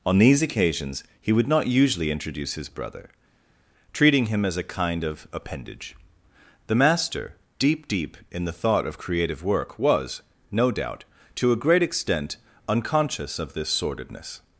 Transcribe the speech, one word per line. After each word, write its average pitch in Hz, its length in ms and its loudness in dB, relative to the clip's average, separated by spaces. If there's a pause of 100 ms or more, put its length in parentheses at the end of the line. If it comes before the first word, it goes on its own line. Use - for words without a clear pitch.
On 92 140 4
these 131 240 8
occasions 82 640 -2 (180)
he - 100 -2
would 113 160 4
not 151 200 0
usually 123 420 2
introduce 73 460 -6
his 73 140 -10
brother, 57 400 -10 (840)
treating 143 340 4
him 104 200 0
as 87 100 -2
a 87 180 -6
kind 85 300 -2
of 78 280 -6
appendage. 58 640 -10 (720)
The 110 80 0
master, 135 640 0 (220)
deep 151 300 2
deep 85 280 -2 (140)
in 87 140 -4
the 82 80 -2
thought 101 340 2
of 78 120 -6
creative 82 460 -2
work, 90 340 -2
was, 104 440 0 (300)
no 120 180 2
doubt, 71 340 -6 (320)
to 123 160 2
a 120 100 0
great 170 200 4
extent 80 540 -2 (320)
unconscious 117 680 -2
of 80 160 -6
this 78 160 -4
sordidness. - 680 -6 (200)